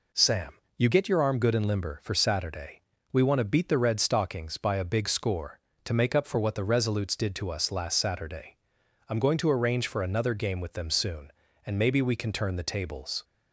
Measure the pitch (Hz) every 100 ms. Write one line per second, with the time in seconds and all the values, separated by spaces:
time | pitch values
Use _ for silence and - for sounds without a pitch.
0 | _ - - 104 80 - _ - 120 180
1 | 202 180 135 131 117 110 104 101 85 71
2 | - 101 120 98 85 76 73 - _ _
3 | _ 131 131 139 107 151 180 139 120 110
4 | - 117 92 92 80 - 107 98 90 110
5 | 107 - 120 90 73 - _ _ - 117
6 | 123 147 - 123 107 107 98 120 113 104
7 | 98 - 107 92 95 78 - 95 85 -
8 | 104 90 80 80 - _ _ _ _ _
9 | - 113 135 160 160 131 120 123 - 113
10 | 92 107 120 107 107 92 87 - 80 -
11 | 101 80 71 _ _ _ - 101 117 135
12 | 127 117 110 - 101 90 - 104 87 71
13 | - - - _ _